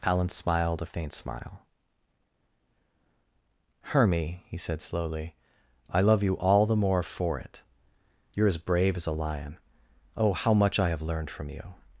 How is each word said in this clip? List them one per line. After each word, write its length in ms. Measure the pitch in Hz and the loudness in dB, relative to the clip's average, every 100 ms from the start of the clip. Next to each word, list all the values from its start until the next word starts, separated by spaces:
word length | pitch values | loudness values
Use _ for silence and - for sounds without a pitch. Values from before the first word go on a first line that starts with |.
Alan 260 | 95 90 90 | 2 2 0
smiled 520 | - - 85 85 80 | -2 0 0 0 -2
a 60 | 82 | -6
faint 260 | 85 76 | -6 -6
smile. 500 | - - 58 - 92 _ _ _ _ _ _ _ _ _ _ _ _ _ _ _ _ _ _ _ _ _ _ - | -8 -8 -10 -12 -16 _ _ _ _ _ _ _ _ _ _ _ _ _ _ _ _ _ _ _ _ _ _ -2
"Hermy," 500 | 143 110 85 80 90 _ | 2 4 2 -2 -8 _
he 100 | 87 | -8
said 240 | - 78 | -4 -4
slowly, 540 | - 85 82 80 80 _ _ _ _ _ _ | -4 -4 -4 -4 -8 _ _ _ _ _ _
"I 100 | 92 | 2
love 220 | 101 107 | 4 4
you 120 | 98 92 | 2 0
all 280 | 92 101 | 4 4
the 100 | 107 | 4
more 280 | 107 98 92 | 2 2 0
for 340 | 85 - 87 69 | -2 -4 -4 -4
it. 240 | - - _ _ _ _ _ _ _ | -8 -18 _ _ _ _ _ _ _
You're 140 | - 104 | 0 2
as 100 | 82 | 2
brave 400 | - 87 95 90 | 0 2 2 0
as 80 | |
a 60 | 82 | -2
lion. 480 | 78 78 73 73 76 _ _ _ _ _ - | -2 -2 -4 -8 -12 _ _ _ _ _ -2
Oh, 160 | 110 | 0
how 200 | 92 113 | 2 2
much 240 | 104 101 - | 4 4 2
I 100 | 87 | 0
have 140 | 82 | 0
learned 260 | 78 82 78 | -2 -4 -6
from 200 | - 73 | -8 -10
you!" 260 | 73 - 95 - - | -10 -14 -18 -20 -20